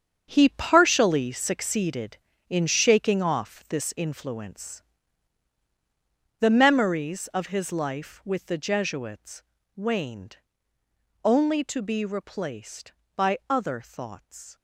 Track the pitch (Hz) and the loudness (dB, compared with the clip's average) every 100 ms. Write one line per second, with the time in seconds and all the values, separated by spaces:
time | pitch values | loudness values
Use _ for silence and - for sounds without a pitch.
0 | _ _ _ 277 277 - - 330 349 - | _ _ _ 4 4 4 6 6 6 4
1 | 208 156 123 127 - - - 220 180 131 | 4 2 -2 -6 -6 -4 -4 -2 -2 -4
2 | 107 - _ _ _ 180 165 - - 214 | -10 -14 _ _ _ 0 2 4 6 6
3 | - 196 175 139 - - _ 156 - - | 4 0 0 -2 -4 -16 _ -6 -4 -6
4 | 165 143 139 113 101 - - - _ _ | -6 -6 -10 -10 -10 -14 -16 -18 _ _
5 | _ _ _ _ _ _ _ _ _ _ | _ _ _ _ _ _ _ _ _ _
6 | _ _ _ _ 226 226 269 277 202 165 | _ _ _ _ 4 6 6 4 2 -2
7 | 147 185 - 190 180 196 180 170 143 135 | -6 -8 -6 -6 -4 -6 -4 -4 -4 -6
8 | 156 - 202 190 - 170 - 202 180 147 | -12 -16 -6 -6 -4 -6 -2 -2 -2 -6
9 | 117 107 - - _ _ _ - 208 220 | -10 -12 -18 -20 _ _ _ -8 -4 -4
10 | 135 110 92 - _ _ _ _ _ _ | -4 -10 -16 -20 _ _ _ _ _ _
11 | _ _ 214 254 302 302 - 269 202 220 | _ _ 2 4 2 -2 -4 -6 -4 -4
12 | 208 196 - - 165 113 - - - _ | -4 -6 -8 -8 -8 -8 -14 -18 -20 _
13 | _ - 190 196 _ 262 175 120 - - | _ 0 0 0 _ -4 -2 -8 -10 -12
14 | 120 98 _ - - - | -12 -14 _ -20 -20 -20